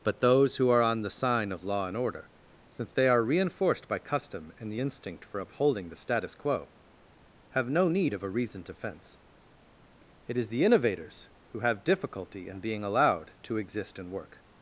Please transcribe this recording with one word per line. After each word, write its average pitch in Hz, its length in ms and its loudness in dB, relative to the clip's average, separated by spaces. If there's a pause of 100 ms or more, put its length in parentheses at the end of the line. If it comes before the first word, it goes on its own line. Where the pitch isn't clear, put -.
But - 180 0
those 131 360 4
who 127 120 4
are 120 120 6
on 113 220 2
the 101 80 -6
sign 113 420 -2
of 92 120 -8
law 98 240 -2
and 95 100 -6
order, 113 320 -6 (380)
since - 240 -8
they 131 160 4
are 120 160 6
reinforced 170 640 0
by 101 100 0
custom 90 600 -6
and 110 140 -8
the 110 100 -4
instinct 113 440 -6
for - 160 -8
upholding 104 480 0
the 82 80 -14
status 110 380 -2
quo, 113 340 -4 (840)
have 123 180 -2
no 170 200 2
need 165 260 2
of 92 80 -6
a 98 80 -4
reasoned 101 360 -4
defense. 90 520 -12 (1080)
It 120 120 -2
is 110 120 -2
the 120 140 2
innovators 117 680 2 (180)
who 113 120 -8
have 110 240 0
difficulty 98 640 -2
in 95 120 -10
being 107 240 -4
allowed 101 480 2 (120)
to 117 120 -4
exist 101 420 -6
and 90 140 -10
work. - 320 -12 (180)